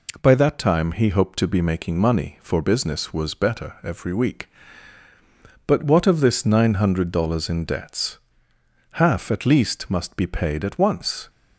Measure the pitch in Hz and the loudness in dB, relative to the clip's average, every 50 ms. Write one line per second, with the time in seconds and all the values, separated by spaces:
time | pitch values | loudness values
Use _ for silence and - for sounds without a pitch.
0 | _ - - - - 135 131 127 143 151 - - - 107 85 82 82 82 82 92 | _ -18 -18 2 4 4 6 6 4 0 0 0 0 0 2 2 0 -2 0 0
1 | 113 107 87 98 95 - - - 98 85 98 92 85 82 80 80 - - 82 85 | 0 2 2 2 0 0 0 -4 -2 0 0 0 0 0 -2 -2 -4 -6 -2 0
2 | 101 120 120 95 - 80 - _ _ - 90 82 76 95 104 131 - 78 73 - | 2 2 2 0 -2 -6 -12 _ _ -2 -2 0 2 0 0 0 0 -4 -6 -6
3 | - - - 80 78 76 - _ 98 110 120 - 73 71 - - - - 85 - | -8 -6 -6 -6 -4 -4 -4 _ -2 -2 -2 -4 -12 -14 -14 -12 -12 -12 -12 -8
4 | - 90 90 107 127 104 - _ - _ _ - - - - - - - - - | -6 -6 -2 -2 -2 -2 -4 _ -18 _ _ -20 -20 -20 -20 -20 -20 -20 -20 -20
5 | - - _ _ _ _ _ _ _ - - _ _ - 147 - - 139 151 175 | -20 -20 _ _ _ _ _ _ _ -20 -20 _ _ 0 0 0 4 2 2 4
6 | - 202 175 156 139 123 117 - - 110 107 110 113 113 107 95 104 98 92 92 | 4 4 2 4 4 2 2 2 0 2 4 4 4 4 2 2 2 2 2 0
7 | 90 87 90 87 80 80 82 80 - - 85 82 82 - 71 - - - - - | -2 -2 0 -2 0 0 -2 -4 -4 -4 -4 -4 -2 -4 -6 -6 -6 -12 -8 -8
8 | - - - _ _ _ _ _ _ _ _ _ _ _ _ _ _ _ - - | -8 -8 -8 _ _ _ _ _ _ _ _ _ _ _ _ _ _ _ -2 0
9 | 170 170 117 - - - 110 - - 120 147 147 107 - - - - - 95 87 | 2 2 2 -2 -2 -6 -6 -2 2 2 4 4 2 0 -4 -10 -6 -4 -4 -4
10 | - - _ - 92 87 - - 92 78 73 78 90 98 - - 185 214 - - | -4 -6 _ -4 -4 -4 -2 -4 -4 -2 -2 -4 -4 -6 -2 0 0 0 0 -4
11 | - - - - - - _ _ _ _ _ | -8 -10 -10 -10 -14 -18 _ _ _ _ _